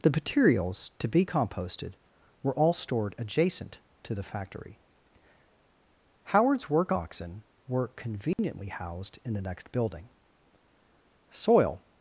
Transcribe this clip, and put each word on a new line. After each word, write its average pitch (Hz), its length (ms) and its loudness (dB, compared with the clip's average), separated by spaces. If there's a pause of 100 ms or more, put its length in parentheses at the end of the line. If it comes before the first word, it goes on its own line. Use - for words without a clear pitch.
The 165 60 8
materials 135 880 2
to - 100 -2
be 170 200 4
composted 95 640 -4 (480)
were 135 140 -2
all 156 160 4
stored 110 460 -2
adjacent - 640 -2 (220)
to - 100 -8
the 98 100 -4
factory. - 560 -10 (1500)
Howard's 247 440 4
work 160 220 2
oxen 90 540 -4 (220)
were 127 200 0
conveniently 120 800 -4
housed 87 580 -8
in 117 80 -2
the 104 80 -2
next 95 300 -8
building. 101 380 -2 (1200)
Soil 143 500 4 (200)